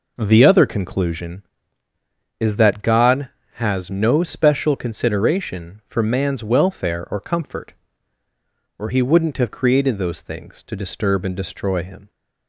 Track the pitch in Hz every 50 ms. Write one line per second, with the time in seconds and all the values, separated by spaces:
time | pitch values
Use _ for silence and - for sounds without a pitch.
0 | _ _ _ - 110 101 110 110 123 156 190 196 143 - - 107 92 - - 98
1 | 90 85 82 78 87 85 85 95 _ _ _ _ _ _ _ _ _ _ _ _
2 | _ _ _ _ _ _ _ _ 113 110 104 104 110 104 - 107 - 113 113 113
3 | 120 123 131 139 139 - _ _ _ _ _ - 120 107 98 95 90 - 98 98
4 | 104 113 135 160 175 - - - - 151 143 - - 156 143 - - 120 110 -
5 | - 117 104 101 104 127 165 196 - - - 87 85 85 101 104 _ _ - 117
6 | 110 110 117 131 139 143 139 110 110 104 117 139 165 190 - - - 87 85 85
7 | - - - 98 _ - 170 175 156 _ - 85 - - _ _ _ _ _ _
8 | _ _ _ _ _ _ _ _ _ _ _ _ _ _ _ - 101 107 123 131
9 | 123 131 151 170 160 160 - - 123 - - - - 123 127 139 135 135 113 95
10 | 95 87 85 - _ - 82 85 85 90 - - - - 110 98 101 - - _
11 | 107 98 98 95 92 95 92 92 92 - - - - 98 95 90 87 92 90 87
12 | 95 _ _ _ _ _ _ _ _